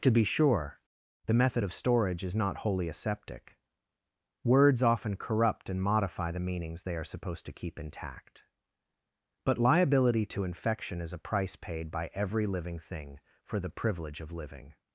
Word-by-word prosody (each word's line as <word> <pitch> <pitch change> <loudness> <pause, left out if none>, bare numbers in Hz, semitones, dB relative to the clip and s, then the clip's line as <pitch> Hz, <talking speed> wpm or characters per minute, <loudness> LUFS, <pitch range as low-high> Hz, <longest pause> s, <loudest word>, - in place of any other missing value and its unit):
To 130 - +6
be 115 -1 +6
sure, 110 - +2 0.5
the 110 - +2
method 125 -1 +4
of 95 -3 -2
storage 105 -9 +2
is 90 -1 -2
not 105 -2 0
wholly 95 -5 -1
aseptic; 80 - -5 0.9
words 135 +1 +7
often 115 -4 +2
corrupt 110 0 0
and 95 0 -2
modify 95 -4 +1
the 90 +1 -4
meanings 85 -2 -5
they 90 -2 -3
are 80 - -4
supposed - - -5
to - - -11
keep - - -8
intact, 75 -1 -11 1.0
but - - +2
liability 125 -4 +5
to 100 -1 -3
infection 90 0 -3
is 85 +1 -4
a 90 - -7
price 95 +1 -1
paid 80 -2 -7
by 85 0 -4
every 105 +2 0
living 90 -3 -4
thing 75 -4 -11 0.2
for - - -4
the - - -4
privilege 85 -9 -4
of 80 +1 -10
living. 70 -5 -11
95 Hz, 165 wpm, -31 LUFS, 85-115 Hz, 1.0 s, words